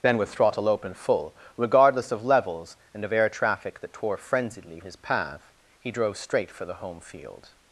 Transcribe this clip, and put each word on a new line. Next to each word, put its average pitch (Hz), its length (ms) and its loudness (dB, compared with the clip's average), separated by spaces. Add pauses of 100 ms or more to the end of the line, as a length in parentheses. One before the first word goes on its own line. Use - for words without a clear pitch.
Then, 123 140 6
with 101 160 -2
throttle 104 340 2
open 98 280 0
full, 78 400 0 (220)
regardless 127 540 4
of 110 140 -6
levels 98 500 0 (180)
and 104 120 -6
of 98 80 -4
air 110 160 4
traffic - 520 -4
that - 120 -14
tore 104 240 -4
frenziedly 107 640 -4
his 92 120 -14
path, 78 560 -4 (280)
he 123 120 -8
drove 107 260 -2
straight 107 340 -2
for - 140 -10
the 87 100 -10
home 87 260 -12
field. 52 520 -18 (200)